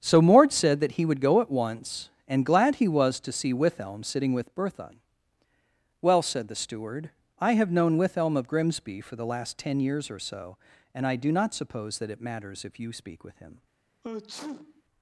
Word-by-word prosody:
So 165 - +7
Mord 250 - +9
said 155 - +3
that 150 -1 -1
he 170 - -1
would 150 -4 -1
go 140 +12 +5
at 240 - -7
once; 115 -1 -5 0.2
and 135 0 0
glad 190 - +4
he 245 - +1
was 135 -6 +1
to 135 0 -10
see 130 +1 -2
Withelm 125 - -2
sitting 135 0 -2
with 120 -1 -5
Berthun, 190 0 -7 1.1
"Well," 175 0 +4
said 120 -5 -4
the 110 - -14
steward, 120 +9 -8 0.3
"I 235 - +1
have 220 -3 +2
known 170 -2 +2
Withelm 175 -4 0
of 130 -3 -3
Grimsby 150 -10 -3
for 125 - -16
the 115 -1 -8
last 120 0 -7
ten 140 -2 -4
years 140 +1 -3
or 105 - -12
so, - - -11 0.4
and 130 +1 -4
I 130 -1 -1
do 145 +5 -3
not 200 +7 0
suppose 110 -8 -8
that 110 -2 -9
it 105 +1 -13
matters 105 -5 -11
if 100 - -16
you 115 0 -10
speak - - -16
with - - -21
him." - - -23
140 Hz, 195 wpm, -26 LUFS, 120-165 Hz, 1.1 s, Mord